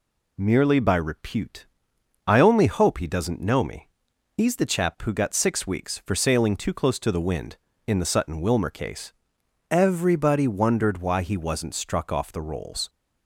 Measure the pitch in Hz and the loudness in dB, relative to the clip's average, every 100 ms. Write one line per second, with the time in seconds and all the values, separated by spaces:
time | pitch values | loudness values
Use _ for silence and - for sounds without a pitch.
0 | _ _ _ - 98 120 143 143 101 90 | _ _ _ -4 2 4 4 4 4 2
1 | 78 76 - 113 78 - - _ _ _ | 0 -8 -6 -6 -6 -12 -20 _ _ _
2 | _ _ - 110 185 226 139 - 214 - | _ _ 2 6 6 6 2 4 2 2
3 | 85 90 82 - 98 131 78 - _ _ | -4 -4 -4 -4 0 0 0 -8 _ _
4 | _ _ _ - 233 - 151 - 87 _ | _ _ _ -2 -2 -2 -4 0 -2 _
5 | - 104 101 - - - - 90 - - | -6 -2 -2 0 -2 -2 -6 -6 -6 -14
6 | - 95 139 123 113 98 - - 135 - | -6 -2 2 4 2 0 -4 0 -2 0
7 | 117 87 85 85 57 - _ _ - 98 | -2 -2 -2 -4 -6 -16 _ _ -2 -2
8 | 85 113 - 80 90 120 87 - 55 - | 0 -2 -2 -4 0 0 0 -6 -10 -10
9 | - _ _ _ _ _ _ 170 190 175 | -18 _ _ _ _ _ _ 2 2 2
10 | 180 170 147 147 139 95 110 117 107 90 | 0 2 2 2 0 2 2 4 0 0
11 | 90 92 82 98 80 80 78 - - 85 | -2 -2 -2 -4 -4 -6 -6 -10 -4 -4
12 | - 73 - 82 78 71 50 50 - _ | -2 -6 -4 -8 -8 -10 -8 -8 -8 _
13 | _ _ | _ _